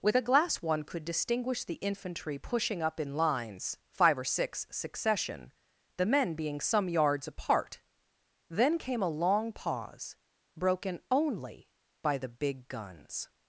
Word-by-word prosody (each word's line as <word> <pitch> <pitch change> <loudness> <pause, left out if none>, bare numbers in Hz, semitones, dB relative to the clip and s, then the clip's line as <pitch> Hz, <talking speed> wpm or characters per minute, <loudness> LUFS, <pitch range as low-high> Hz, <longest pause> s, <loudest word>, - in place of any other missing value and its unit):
With 210 +3 +3
a 255 - +7
glass 280 +7 +4
one 160 -2 0
could 160 +1 -8
distinguish 240 +9 0
the 170 - -5
infantry 180 -7 -4
pushing 215 -2 -1
up 160 0 -1
in 140 -2 -3
lines, 125 - 0
five - - +6
or - - -4
six - - 0
succession, - - -2 0.5
the 180 - +3
men 240 - +3
being 150 -2 -3
some 205 +3 +3
yards 150 -4 +2
apart. - - 0 0.7
Then 260 - +4
came 250 -7 -3
a 180 - +2
long 195 +8 +2
pause, - - -6 0.4
broken 185 0 0
only 295 +3 0 0.3
by 145 -3 +2
the 130 -1 -6
big 130 +1 -4
guns. 95 -9 -7
170 Hz, 145 wpm, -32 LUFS, 145-225 Hz, 0.7 s, a